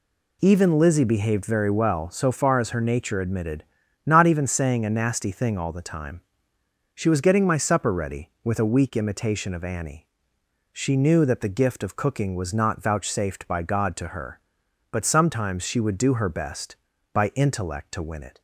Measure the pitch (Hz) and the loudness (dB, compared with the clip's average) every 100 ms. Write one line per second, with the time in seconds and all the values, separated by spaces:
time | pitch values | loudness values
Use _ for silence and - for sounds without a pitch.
0 | _ _ _ _ 185 196 190 151 170 151 | _ _ _ _ 4 6 6 6 6 6
1 | 113 110 107 107 98 110 104 104 110 85 | 2 2 2 -2 0 0 2 2 2 0
2 | 82 - 135 120 139 127 113 120 117 123 | -4 -2 -2 0 2 2 0 -2 0 -2
3 | - 98 92 95 82 78 _ _ _ _ | -2 -4 -2 -4 -4 -8 _ _ _ _
4 | - 160 170 151 135 - 131 120 107 110 | 2 4 4 2 0 0 0 0 0 -2
5 | 117 117 107 - 123 98 85 85 - 80 | -2 -4 -6 -4 -2 -2 -4 -8 -10 -10
6 | 73 85 _ _ _ _ _ _ _ - | -10 -14 _ _ _ _ _ _ _ -2
7 | 165 156 190 196 190 156 - 170 120 90 | 0 4 4 4 4 0 2 2 2 -2
8 | 73 71 80 _ 120 110 110 127 135 113 | -4 -8 -12 _ -2 0 2 4 2 0
9 | 107 101 113 104 98 87 90 90 80 71 | -2 -2 -4 -2 -4 -6 -6 -8 -8 -12
10 | _ _ _ _ _ _ _ - - 135 | _ _ _ _ _ _ _ -8 -2 2
11 | 143 165 139 120 107 98 131 - 98 - | 4 4 4 2 -2 0 0 0 -8 -4
12 | 139 - 98 90 90 110 110 - 110 104 | -4 -2 -4 -2 -4 0 0 0 -2 -2
13 | - - 98 - - 87 85 101 98 85 | -2 -4 -4 -6 -6 -6 -2 -2 -2 -4
14 | 82 87 62 - _ _ _ _ _ 113 | -10 -10 -12 -14 _ _ _ _ _ -4
15 | - 156 165 113 101 90 - 123 107 92 | 2 2 2 0 -4 -4 -4 -2 -2 0
16 | 127 120 98 85 71 - - - _ _ | 0 2 -2 -4 -8 -10 -14 -18 _ _
17 | _ 104 104 - 143 - 87 71 - - | _ 0 0 2 0 0 -6 -8 -10 -10
18 | 78 80 64 _ | -8 -10 -14 _